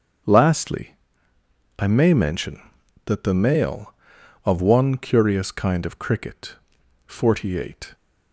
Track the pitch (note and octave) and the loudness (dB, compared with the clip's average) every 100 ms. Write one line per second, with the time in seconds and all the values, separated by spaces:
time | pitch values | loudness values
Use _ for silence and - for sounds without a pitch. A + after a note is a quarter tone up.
0 | _ _ - G#2 D3+ D#3 - - - _ | _ _ 2 4 6 2 -4 -10 -10 _
1 | _ _ _ _ _ _ _ - G2+ A2+ | _ _ _ _ _ _ _ -6 0 2
2 | E3+ D3+ D2+ E2+ - D2+ - _ _ _ | 4 2 0 -4 -10 -12 -20 _ _ _
3 | - G#2 - F#2 A2+ D#3 D#2+ - G2+ _ | -6 -4 0 0 2 0 -2 -6 -16 _
4 | _ - - _ - F2 F2+ A#2+ C3+ B2+ | _ -20 -20 _ -2 0 4 4 2 -4
5 | - A#2+ G#2+ G2 F#2+ - G2 F2+ E2+ - | 0 2 2 0 -4 -6 -2 -2 -4 -10
6 | - A2+ - - - - _ _ _ _ | -6 -4 -6 -16 -20 -20 _ _ _ _
7 | _ - A#2+ G#2 G2+ F2+ - - - - | _ -2 0 0 -2 -6 -8 -12 -20 -20
8 | _ _ _ | _ _ _